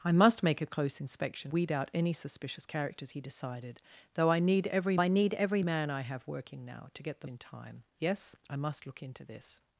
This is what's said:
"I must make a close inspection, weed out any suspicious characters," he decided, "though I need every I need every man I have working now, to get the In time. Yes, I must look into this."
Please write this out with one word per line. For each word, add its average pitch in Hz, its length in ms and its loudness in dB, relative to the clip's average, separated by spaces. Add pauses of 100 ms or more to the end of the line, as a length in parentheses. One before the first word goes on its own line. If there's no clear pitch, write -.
"I 175 80 4
must 196 300 8
make 160 200 2
a 156 40 -2
close 139 340 -2
inspection, 139 540 -8
weed 170 180 0
out 139 220 -2
any 170 180 0
suspicious - 540 -8
characters," 143 460 -6
he 143 100 -8
decided, 123 600 -10 (340)
"though 165 140 6
I 165 120 6
need 185 260 4
every 190 320 2
I 180 120 4
need 196 240 4
every 202 280 2
man 160 280 0
I 139 120 -4
have 131 260 -8
working 139 380 -10
now, 120 280 -14
to - 100 -14
get 147 180 -8
the 139 80 -12
In 123 120 -12
time. 117 460 -16 (120)
Yes, 180 380 -2 (120)
I 143 100 -6
must 147 280 -6
look - 160 -14
into 131 240 -14
this." - 340 -16 (200)